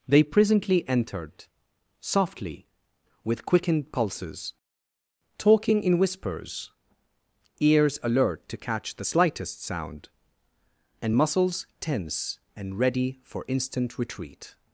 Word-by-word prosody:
They 145 +3 +8
presently 200 +1 +3
entered, 115 -11 -3 0.5
softly, 130 - -2 0.6
with 115 0 -3
quickened 165 -5 +2
pulses, 115 -7 -4 0.8
talking 215 0 +5
in 180 -2 +3
whispers, 185 - -3 0.9
ears 150 -1 +5
alert 120 +3 +1
to - - -7
catch - - -5
the - - -8
slightest - - +1
sound, - - -7 0.9
and 110 +1 0
muscles 175 +6 +2
tense 105 - -3 0.2
and 95 -1 -8
ready 130 +1 0
for - - -9
instant 130 -2 -2
retreat. 90 - -8
135 Hz, 100 wpm, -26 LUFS, 115-180 Hz, 0.9 s, They